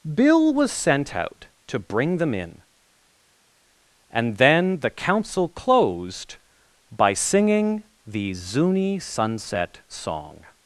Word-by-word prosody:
Bill 305 - +4
was 285 -4 +1
sent 140 -8 0
out - - -7 0.2
to - - -4
bring 135 - -2
them 170 -7 -1
in, 90 -3 -9 1.5
and 115 -2 -2
then 170 +7 +5
the - - -2
Council 185 -2 -1
closed 95 - 0 0.6
by 100 - +3
singing 210 - +2 0.2
the 105 -3 -6
Zuni 180 - -1
Sunset 110 -7 -4
song. - - -10
165 Hz, 105 wpm, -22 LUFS, -, 1.5 s, then